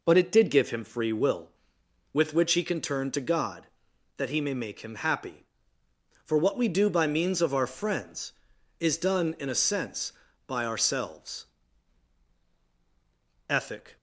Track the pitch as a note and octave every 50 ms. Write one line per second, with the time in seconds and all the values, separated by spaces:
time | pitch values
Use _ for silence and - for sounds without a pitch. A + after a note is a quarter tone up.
0 | _ E3+ E3+ F#3 F3+ F3+ - A3 A3 D3 C3 C#3 A#2+ - B2 A2+ A2 - - A#2+
1 | A2+ A2+ A2 G#2+ B2+ C#3 G#2+ E2+ E2 - _ _ _ _ _ _ _ _ _ _
2 | _ _ - C#3+ D#3 D#3 D3 D#3+ E3+ D#3 - - - - F3 E3 - - C#3+ C3+
3 | C3+ C3+ B2+ C#3+ B2+ B2 E3 D#3+ B2+ G2+ F2 E2+ - - _ _ _ _ _ _
4 | _ _ _ - C#3+ B2 D3 D#3 D3 C#3+ C3+ B2+ A#2 G#2+ G2+ - - A2+ A2+ -
5 | - D#3+ E3+ E3+ - F2 D#2 - _ _ _ _ _ _ _ _ _ _ _ _
6 | _ _ _ _ _ - D#3 D3+ D#3 G3 G3 A#3 B3 G#3+ D#3 F#3 G#3 G#3 D#3+ E3+
7 | D#3+ D3+ D3 D#3+ E3+ F#3 F#3+ - E3+ C#3 C3+ C3+ B2+ A#2 - - G3+ G#3+ G3 B2
8 | G2 - - - - - _ _ _ _ _ _ _ _ _ _ E3+ D#3+ D3 -
9 | - F#3 F#3+ F#3 E3+ D#3+ D#3 - C#3+ C3+ B2 - - - G3+ G3 C3+ F#2+ - -
10 | - - _ - _ _ _ _ _ - C3 B2 A#2 A#2 A2+ G#2+ - - C#3+ C3
11 | A2 E2+ D#2 D#2+ _ - - - - _ _ _ _ _ _ _ _ _ _ _
12 | _ _ _ _ _ _ _ _ _ _ _ _ _ _ _ _ _ _ _ _
13 | _ _ _ _ _ _ _ _ _ - C#3+ C3+ - - A2+ A2 - - - _